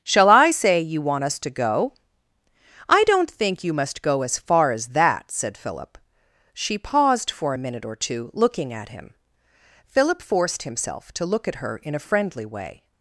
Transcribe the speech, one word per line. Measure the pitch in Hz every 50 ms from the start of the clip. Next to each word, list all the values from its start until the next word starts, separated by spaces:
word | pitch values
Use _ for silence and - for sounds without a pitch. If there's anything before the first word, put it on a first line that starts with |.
| _
"Shall | - - 208 190 202
I | 208 247 294 339
say | 320 - - 202 180 170
you | 165 160 160 151
want | 147 143 143 139 139
us | 139 - -
to | - 147
go?" | 123 - 120 110 107 135 208 277 _ _ _ _ _ _ _ _ _ _ _ _ _ _ _ _ _ - -
"I | - 320 403 440
don't | 440 403 370 349 -
think | - _ 220 196 185 - -
you | 170 156
must | 147 139 - - -
go | - 151 139 135 135
as | 127 - -
far | _ - 175 165 156 139
as | 117 113 113 120
that," | 123 151 165 160 113 78 - _
said | - - - 107 101
Philip. | - - 110 85 67 71 _ _ - _ _ _ _ _ _ _ _ _ _ _
She | - - - 214
paused | 202 - - - 294 285 269 254 226 - -
for | - - 160 143
a | 135
minute | 127 131 127 120 117 110
or | 113 110
two, | _ - - 127 117 117 120 -
looking | 208 226 240 - - 151 127 117
at | 110 104 -
him. | 120 95 73 - _ _ _ _ _ _ _ _ _ _ _ _ _ _ _
Philip | _ _ 262 277 320 359 349
forced | - - 208 180 175 175 - - -
himself | - 175 - - - 69 - - - _
to | - 175
look | 175 208 226 -
at | - 170
her | - - 110 113
in | - _ 156 147
a | 147
friendly | - - 208 208 208 190 - 127 107
way. | 107 110 101 95 73 - _ _ _ _ _